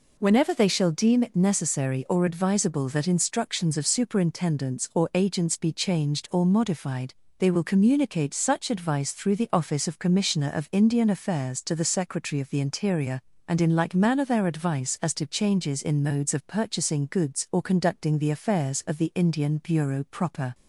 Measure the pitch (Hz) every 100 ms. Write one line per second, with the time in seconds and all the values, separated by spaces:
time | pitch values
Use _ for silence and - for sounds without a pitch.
0 | _ _ 202 220 302 330 196 - 180 156
1 | 220 247 240 175 190 202 160 - 135 131
2 | - 180 175 165 190 202 208 156 135 151
3 | 165 175 - 226 233 - 165 151 147 -
4 | 240 208 170 - 175 147 135 127 - 175
5 | 165 180 190 180 165 - 165 - - 170
6 | 147 147 - 185 180 208 226 160 143 127
7 | 131 - - _ 185 175 165 196 214 285
8 | 277 170 143 - - 269 - 208 170 143
9 | 139 - 196 202 233 180 151 147 - -
10 | 180 185 196 156 143 - 151 190 220 233
11 | 220 185 - 160 131 127 - 165 165 -
12 | 180 170 - 143 135 143 139 - 202 175
13 | 131 131 - - - 170 165 165 170 180
14 | 214 269 269 233 185 156 170 143 127 -
15 | 165 - 151 - 208 196 151 139 - 147
16 | 147 143 143 147 - 196 220 - - 151
17 | 139 202 147 - - 180 - 185 175 -
18 | 156 151 151 147 - 190 135 139 - 156
19 | 165 - 175 156 147 151 - 160 139 135
20 | 139 - - - 131 127